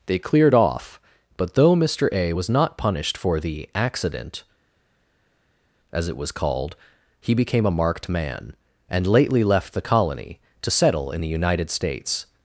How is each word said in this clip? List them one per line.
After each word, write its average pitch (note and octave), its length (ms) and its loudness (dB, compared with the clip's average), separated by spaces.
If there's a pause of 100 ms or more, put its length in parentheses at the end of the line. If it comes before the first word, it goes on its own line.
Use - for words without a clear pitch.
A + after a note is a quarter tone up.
"They F#2 100 0
cleared D3 380 4
off; F2 440 2 (380)
but F2+ 160 -2
though D#3+ 220 6
Mister D#3+ 360 0
A F2 220 0
was F2 180 -2
not C3+ 280 0
punished F#2+ 400 -2
for E2 240 0
the D2+ 340 -8
accident, E2 720 -6 (1500)
as E2+ 160 -2
it C#2 80 -6
was C#2+ 160 -8
called, C2+ 440 -4 (440)
he A#2 160 0
became A#2 280 0
a F2+ 140 2
marked E2 300 -2
man, D2 480 -6 (340)
and F2+ 160 0
lately B2 380 4
left G2 300 2
the G2+ 80 -2
colony, D#2 580 -2 (220)
to - 100 -4
settle D2+ 400 2
in E2+ 100 -4
the D#2+ 80 -4
United E2+ 400 0
States. - 560 -6 (200)